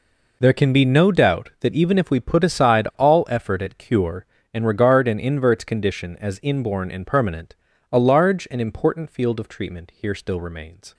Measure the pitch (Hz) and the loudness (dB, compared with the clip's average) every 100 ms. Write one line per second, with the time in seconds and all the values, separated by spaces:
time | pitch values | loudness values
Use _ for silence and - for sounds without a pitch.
0 | _ _ _ _ 127 - 143 135 131 135 | _ _ _ _ 2 4 2 4 4 4
1 | 190 170 113 82 - _ 123 107 170 190 | 4 4 2 2 -8 _ -4 0 0 0
2 | 170 - - - 185 - 127 110 107 - | 0 -2 0 0 0 2 2 2 0 0
3 | 139 165 - 120 - 95 95 - - 113 | 2 4 2 -6 -4 -6 -6 -12 -2 0
4 | 85 90 _ _ _ 110 113 107 123 131 | 0 -6 _ _ _ -4 -2 2 4 4
5 | 120 107 131 143 127 113 - 113 98 - | 2 -2 -4 0 0 0 -2 -4 -4 -4
6 | 90 87 104 95 143 139 110 98 92 92 | -12 -8 -8 -6 -4 -4 -4 -4 -6 -10
7 | 92 139 110 82 82 _ _ _ _ 123 | -2 -2 -2 -6 -14 _ _ _ _ 0
8 | 123 143 185 190 - 127 113 - 160 165 | 4 4 2 -2 -6 -6 -6 -2 -2 -2
9 | 156 - 120 113 104 - 90 87 85 _ | -12 -4 -4 -4 -10 -10 -10 -10 -18 _
10 | 107 98 - 90 85 82 80 87 - | -8 -6 -6 -6 -8 -12 -16 -20 -20